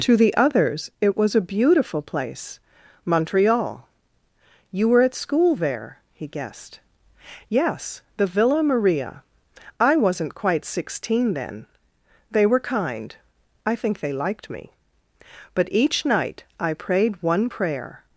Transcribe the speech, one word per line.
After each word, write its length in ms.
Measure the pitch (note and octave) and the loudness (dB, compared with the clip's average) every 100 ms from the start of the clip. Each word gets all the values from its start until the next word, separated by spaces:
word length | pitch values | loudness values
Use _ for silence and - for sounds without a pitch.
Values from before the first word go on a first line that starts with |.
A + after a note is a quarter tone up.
"To 160 | - A3+ | 4 6
the 160 | A3+ | 6
others 560 | - C#4 A3+ C#3 D3 - _ | 4 2 4 2 -2 -12 _
it 160 | G3+ | 0
was 200 | G3 G#3+ | 2 2
a 120 | A3+ F3+ | 2 0
beautiful 540 | G3 C4 E4+ - D3+ | 0 4 4 2 -6
place, 580 | - D#3 B2+ B2+ - - _ _ - _ | -4 -6 -6 -10 -16 -18 _ _ -20 _
Montreal." 840 | - E3+ D#3+ F#3+ G3+ A#3+ C#3+ A#2+ _ _ _ _ _ _ _ _ _ | 0 0 2 2 2 2 -2 -8 _ _ _ _ _ _ _ _ _
"You 180 | F#3 A3+ | -2 4
were 140 | A#3+ | 4
at 100 | B3+ | 4
school 420 | - - D4 F4 | -2 -2 2 2
there?" 440 | A#3+ D3+ A#2+ A#2 B2+ _ | 2 -2 -4 -10 -16 _
he 140 | _ | _
guessed. 540 | D3 D3+ A#2+ - - - _ _ _ _ - - - | -10 -8 -10 -12 -20 -20 _ _ _ _ -20 -20 -2
"Yes, 520 | A3 D#4+ B2+ - - _ - | 0 0 -4 -12 -14 _ -2
the 80 | |
Villa 380 | G3 F#3 A#3+ D4+ | 0 2 2 2
Maria. 600 | D4+ B3 G3+ D#3 A#2+ - _ _ _ - - _ | 2 2 2 2 -4 -10 _ _ _ -20 -20 _
I 180 | B3 D#4+ | 2 4
wasn't 360 | G3+ F3+ D#3 | 2 0 -6
quite 320 | - G3+ D#3+ | -2 0 0
sixteen 680 | - - - - - A3+ B3 | -2 -8 -6 -12 -2 0 0
then. 320 | D3+ G2 G#2+ - _ _ _ _ _ _ | -2 -6 -10 -16 _ _ _ _ _ _
They 160 | A3 G#3 | 2 2
were 260 | B3+ - | 2 0
kind. 420 | B3 D#3+ A2+ A2 - _ _ _ _ | -4 -2 -6 -10 -16 _ _ _ _
I 120 | - | -4
think 240 | A#3 A3 G#3+ | -2 -4 -4
they 120 | C#3+ | -4
liked 380 | C3+ D#3+ G#3+ - | -4 -4 -6 -12
me. 240 | F#2+ - _ _ _ _ _ - - - | -14 -14 _ _ _ _ _ -20 -20 -6
But 180 | - F3+ | -4 0
each 320 | G#3+ C#4+ - | 2 0 0
night 420 | D4 G3+ B2+ - _ - | 0 0 -2 -8 _ -6
I 140 | E3 D#3 | -4 -4
prayed 460 | - F#3 A3 F#3+ | -2 0 0 0
one 280 | E3 E3+ A#3+ | -2 0 -2
prayer. 560 | - F3+ C#3 B2 - _ | -4 -4 -4 -8 -16 _